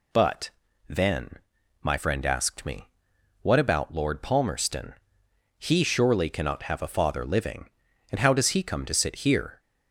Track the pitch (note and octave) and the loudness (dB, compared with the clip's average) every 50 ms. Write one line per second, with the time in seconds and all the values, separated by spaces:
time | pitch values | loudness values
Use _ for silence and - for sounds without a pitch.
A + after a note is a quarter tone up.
0 | _ _ _ A2+ G2+ C2+ - - - - _ _ _ _ _ _ _ - D#2 E2 | _ _ _ 4 4 4 2 -4 -12 -14 _ _ _ _ _ _ _ -6 -2 0
1 | F#2 G2+ F2 C2 A#1 - - - _ _ _ _ _ _ _ _ - D2+ C#2+ - | 0 2 0 -2 -6 -10 -16 -20 _ _ _ _ _ _ _ _ -2 -2 -2 0
2 | - D#2+ C#2+ C2+ C2 C#2 C2+ B1 - - _ - - - A#1+ - - _ _ _ | 0 -2 -2 0 0 -2 0 0 -2 -4 _ -6 -10 -8 -8 -10 -14 _ _ _
3 | _ _ _ _ _ _ _ _ _ F#2 A2+ C#3+ D3 A#2+ F2 D2+ C2 - D2+ D#2+ | _ _ _ _ _ _ _ _ _ 4 4 4 4 2 0 0 -2 -4 -4 -2
4 | D2+ D2+ D2+ - - - B2+ C#3 C#3 G2+ C#2 - - - - C2 - - - _ | -2 -2 -4 -6 -2 0 0 0 0 0 -2 -4 -4 -4 -4 -6 -10 -12 -16 _
5 | _ _ _ _ _ _ _ _ _ _ _ _ - - D3 F3+ D#3 - - - | _ _ _ _ _ _ _ _ _ _ _ _ 0 2 2 2 2 2 2 4
6 | A#2+ B2+ A#2+ F#2+ E2+ D#2 - - D#2 D2 C#2 - - - D#2+ - D#2 - - - | 4 4 4 4 2 0 -2 -2 -2 -2 -4 -4 -6 -6 -6 -6 -6 -4 0 0
7 | E2+ D2+ C#2+ B1+ B1 C2 E2 A2+ - C2 - - - - _ _ _ _ _ _ | 0 2 0 -2 -4 0 -2 0 0 -2 -8 -10 -14 -20 _ _ _ _ _ _
8 | _ _ - - A#2+ C3+ C#3 C3+ A#2+ - - F#2+ F2+ - - C#2 C2+ - - - | _ _ -4 2 4 4 4 4 2 2 0 0 -2 -2 -4 -4 -4 -2 -2 0
9 | - - - - - C#3 C3+ - - - - _ _ _ _ _ _ _ | -2 -2 -4 -2 0 2 2 2 0 -6 -14 _ _ _ _ _ _ _